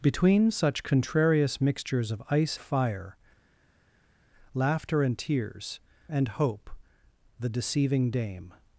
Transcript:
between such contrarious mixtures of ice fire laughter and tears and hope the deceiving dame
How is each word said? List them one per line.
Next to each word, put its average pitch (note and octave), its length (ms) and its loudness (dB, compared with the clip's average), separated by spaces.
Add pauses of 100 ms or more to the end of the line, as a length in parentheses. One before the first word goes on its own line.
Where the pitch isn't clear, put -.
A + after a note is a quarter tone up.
between G3 480 4
such - 360 0
contrarious D3+ 760 2
mixtures C3 500 0
of G#2+ 200 -6
ice D3+ 280 0
fire G#2+ 600 -4 (1400)
laughter D3 500 0
and B2 140 2
tears - 640 -6 (280)
and C#3 220 0
hope A#2 420 -4 (680)
the A#2 100 -6
deceiving C3 600 0
dame G2 460 -6 (240)